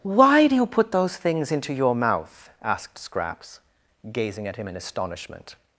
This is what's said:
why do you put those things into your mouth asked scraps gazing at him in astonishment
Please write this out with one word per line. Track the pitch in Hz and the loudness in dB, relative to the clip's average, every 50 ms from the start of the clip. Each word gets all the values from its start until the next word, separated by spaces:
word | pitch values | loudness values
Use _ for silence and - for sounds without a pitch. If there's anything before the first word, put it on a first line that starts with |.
| - | -6
why | 196 196 220 262 269 285 302 302 | 0 6 6 6 8 8 6 6
do | 285 269 | 6 4
you | 254 247 | 2 2
put | 233 - 226 220 220 | 2 2 0 0 2
those | - 185 185 180 - | 2 0 0 0 -4
things | - - 175 160 160 147 - | -4 -2 -2 -2 -2 -2 -2
into | 156 143 135 - 139 | -4 -4 -4 -6 -2
your | 131 135 127 120 | 0 2 2 2
mouth | 120 120 117 104 85 80 - - - - - _ _ | 2 2 2 0 0 -2 -8 -20 -20 -20 -20 _ _
asked | - 110 101 95 - - _ | -4 -4 -4 -4 -6 -18 _
scraps | - - - - 95 85 82 82 _ - - - - _ _ _ _ _ _ _ _ - 110 | -20 -20 -8 -6 -6 -4 -6 -8 _ -18 -20 -20 -20 _ _ _ _ _ _ _ _ -18 -10
gazing | 107 123 110 107 95 107 104 | -6 -6 -6 -6 -6 -8 -10
at | 98 95 | -10 -8
him | 107 104 | -10 -10
in | 98 90 | -10 -10
astonishment | 90 - - _ - 95 90 85 - - - - 85 - - - _ _ _ _ | -12 -14 -10 _ -6 -6 -6 -8 -12 -14 -16 -18 -20 -20 -20 -20 _ _ _ _